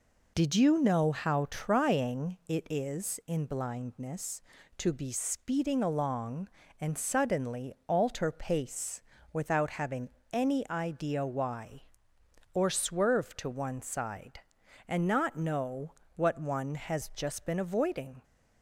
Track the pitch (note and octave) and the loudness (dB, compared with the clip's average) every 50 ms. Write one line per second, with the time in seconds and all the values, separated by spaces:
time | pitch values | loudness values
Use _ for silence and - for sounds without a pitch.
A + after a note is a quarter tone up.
0 | _ _ _ _ _ _ _ E3 E3 D3 E3 G3+ B3+ D4 D#4 E4 D4 G#3 F3+ E3+ | _ _ _ _ _ _ _ 2 2 4 6 6 8 8 8 6 6 6 6 6
1 | D#3 D#3 D3 - - E3 D3 C#3+ C#3+ - - - - - G#3 B3 D4 D4 G3 C#3+ | 4 4 2 0 0 2 2 2 2 0 -4 -10 0 2 2 4 4 4 4 2
2 | B2+ B2 B2 C3 C#3+ F3 F3+ _ _ - D#3+ D#3+ - - D#3 C#3+ C3+ C#3 C#3 E3 | 2 0 -2 -2 -2 -4 -4 _ _ -2 -2 -2 -2 -2 -2 -2 -2 -2 -4 -4
3 | G3+ - - - _ - E3 D#3+ D3+ C3 C#3+ C3 C3 B2 A#2+ B2 B2 B2 - - | -4 -6 -6 -8 _ -2 -2 -2 0 -2 -2 -2 -2 -2 -4 -4 -6 -6 -6 -8
4 | B2+ B2+ D3+ F#3+ - - - - - - - - - _ - - - F#3 D3 B2+ | -8 -8 -6 -8 -8 -8 -8 -10 -14 -20 -20 -20 -20 _ -14 0 0 0 0 0
5 | C#3+ C3 B2 - - - - - _ - B3+ C#4+ C4+ C#4+ C#4 C4 A3 E3+ D3+ D3 | -6 -4 -4 -4 -4 -4 -6 -6 _ 0 0 2 2 2 2 2 2 2 2 2
6 | D3 C#3 B2+ A#2+ A2+ A2+ B2 D#3 G3 - _ - - - - _ D#3 D#3+ D#3 - | 2 0 0 -2 -2 -4 -6 -6 -8 -10 _ -20 -20 -20 -10 _ -4 -2 -2 -2
7 | - - - C4+ C#4 B3 G3 D3 C3 A#2+ A#2+ B2 B2+ C3 - _ _ - F3 F3 | -4 0 2 2 2 4 2 0 0 -2 -4 -6 -8 -10 -12 _ _ 0 2 4
8 | G#3+ B3 - - F3+ D#3+ - - - - E3+ D#3 C3 - - - - - - - | 4 2 2 0 0 0 0 -2 -2 0 0 0 0 -2 -6 -8 -6 -6 -8 -12
9 | _ _ - - - - - D#3+ D3+ - D#3+ D3+ D3+ D3 - - D3+ C3 C3 B2+ | _ _ -20 -20 -20 -6 -4 -4 0 2 2 2 2 0 -2 -4 -4 -2 -2 -6
10 | B2 B2 - _ _ _ - A#3 B3+ C4+ C#4+ C4+ - - E3 E3 E3 E3+ D#3 - | -6 -8 -12 _ _ _ 0 2 2 2 2 0 0 -2 -2 -2 -2 -2 -4 -4
11 | D#3 D3 C#3+ C#3+ C#3 C3 B2 C3+ C3 B2+ A#2+ A#2 A2 - - C3+ - - - _ | -2 -2 0 0 0 0 0 -2 -2 -2 -2 -6 -10 -12 -16 -20 -20 -20 -20 _
12 | _ _ _ _ _ _ _ - - _ _ F#3 F#3 F#3 - - - - E3+ F3 | _ _ _ _ _ _ _ -20 -20 _ _ 2 4 4 2 0 -2 -2 2 2
13 | G3 A3+ B3+ A3 D3 - - - - C#3 B2 C3+ C#3 C3 C3 C3 - - - C#3 | 4 4 4 2 2 -2 -10 -8 -8 -6 -4 -4 -4 -4 -4 -6 -8 -6 -4 -4
14 | A#2+ A2 G#2 F#2+ F2 - _ - _ _ _ _ _ _ - - - - E3+ F3 | -4 -4 -6 -8 -12 -16 _ -20 _ _ _ _ _ _ -20 -20 -8 -2 0 2
15 | E3+ F3+ G#3 C4 E4 - - D3+ D#3+ D#3+ D3+ C#3 C3 B2+ B2+ C3+ C#3+ D#3+ - - | 2 4 2 2 0 0 -2 -2 -2 0 0 0 -2 -2 -6 -8 -8 -10 -12 -20
16 | - - _ - E3 E3+ D#3+ E3 D#3 C#3+ C#3 C3+ C3+ C#3 D3 D3 - - E3 D3+ | -20 -18 _ 2 2 2 2 2 -4 -2 -2 -2 -2 -2 -6 -6 -4 -4 -4 -4
17 | - - - - D3+ C#3+ - - - - E3 F#3 G3 E3+ F#3+ G#3+ C#4+ F4+ - - | -4 -6 -8 -4 -4 -4 -4 -6 -6 -4 -2 -2 -2 -2 0 0 0 0 -2 -6
18 | C3 C3+ B2+ C3 _ _ _ _ _ _ _ _ | -8 -10 -14 -18 _ _ _ _ _ _ _ _